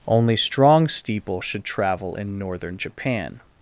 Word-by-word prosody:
Only 115 0 +3
strong 145 +7 +5
steeple 105 -9 -1
should 100 +2 -5
travel 95 -1 -3
in 100 -1 -8
northern 90 -2 -8
Japan. - - -5
100 Hz, 135 wpm, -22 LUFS, 95-115 Hz, -, strong